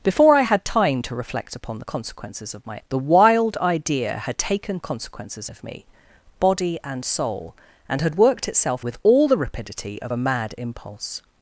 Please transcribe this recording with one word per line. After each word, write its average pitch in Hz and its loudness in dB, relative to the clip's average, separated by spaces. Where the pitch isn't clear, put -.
Before 302 8
I 277 6
had 214 2
time 151 2
to - -8
reflect - -6
upon 113 -10
the 127 -12
consequences - -10
of 104 -16
my 107 -10
the 135 -2
wild 214 4
idea 139 -2
had 127 -6
taken 202 -4
consequences - -10
of - -16
me, - -14
body 185 2
and 131 -8
soul, 101 -4
and 139 -4
had 156 0
worked 226 4
itself - -4
with 120 -6
all 269 8
the 262 4
rapidity 104 -8
of 120 -6
a 120 -2
mad 123 -2
impulse. - -10